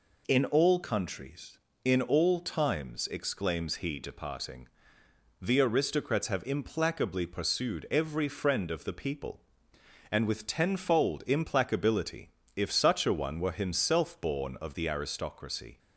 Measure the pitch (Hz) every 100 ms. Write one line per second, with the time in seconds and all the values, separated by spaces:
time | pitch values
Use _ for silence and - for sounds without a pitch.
0 | _ _ - 131 139 151 175 175 - 107
1 | 87 - 67 82 - - _ _ 131 127
2 | 127 147 175 180 175 - 147 82 65 58
3 | - 85 - - 98 85 82 - 87 71
4 | - - 73 67 - 65 62 _ _ _
5 | _ _ _ _ 92 131 131 120 143 151
6 | - 107 - 95 120 143 127 - 160 165
7 | 113 92 87 - 85 - 127 87 - 143
8 | 160 151 147 - 147 127 85 80 - 85
9 | 139 143 60 - _ _ _ _ - -
10 | - 107 107 107 - - 180 185 - 165
11 | 113 76 - 147 160 135 123 101 104 107
12 | 85 - - _ _ - 101 - 156 180
13 | 131 85 69 80 90 87 95 82 - 165
14 | 165 - 82 71 67 65 78 71 80 76
15 | 73 - 76 - 71 - 57 - _